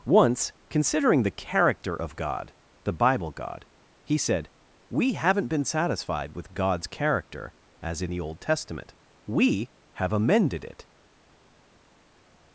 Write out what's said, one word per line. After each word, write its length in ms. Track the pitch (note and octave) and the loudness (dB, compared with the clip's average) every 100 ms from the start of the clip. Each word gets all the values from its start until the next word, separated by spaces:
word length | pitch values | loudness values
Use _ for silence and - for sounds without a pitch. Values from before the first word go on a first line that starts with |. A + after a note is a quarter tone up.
Once, 460 | - G3+ B2+ B2 - _ _ | 6 6 6 2 -4 _ _
considering 540 | D3+ D3 D4+ C#4 D#3 | 0 0 2 4 4
the 80 | G2+ | 2
character 640 | - - F#3+ E3+ G#2+ G2 | -2 -4 2 2 0 -4
of 200 | F2 E2 | -4 -6
God 380 | - D#2 A#1 - _ _ _ | -4 -4 -4 -8 _ _ _
the 100 | - | -6
Bible 380 | D#2+ A#2+ C3 E2 | 2 2 2 -4
God 340 | - A#1+ G1+ - _ _ _ | -8 -10 -10 -16 _ _ _
he 140 | - D3+ | -2 -2
said: 320 | - F#2 D2+ _ _ _ _ | 2 0 -2 _ _ _ _
"We 240 | A#2+ B3+ | 0 0
haven't 340 | D3 E3 G3 B2+ | 2 0 0 0
been 180 | D3+ | -2
satisfied 680 | C3+ D#3 E3+ G#2 - D2+ D2 | 0 -2 -2 -2 -2 -4 -4
with 180 | E2 - | -10 -10
God's 340 | - F#2+ F2+ - | -2 0 0 -4
character 680 | - D3+ A2+ - C#2 G#1+ _ _ _ | -4 0 0 -4 -12 -12 _ _ _
as 200 | D#2 E2 | -8 -4
it 100 | F2+ | -4
the 120 | F2+ | -4
Old 200 | D#2 D#2+ | -6 -6
Testament; 540 | - D#3+ - D#2+ - _ _ _ - | -2 -2 -2 -10 -10 _ _ _ -4
we 440 | B2 B2 G2 A#2 _ _ | 0 2 2 -4 _ _
have 180 | - F#2 | -4 0
amended 520 | G#2 A2+ G#3+ D#3+ E2+ | 2 4 4 2 -2
it. 220 | - - - _ _ _ _ _ _ _ _ _ _ _ _ _ _ _ _ | -8 -16 -20 _ _ _ _ _ _ _ _ _ _ _ _ _ _ _ _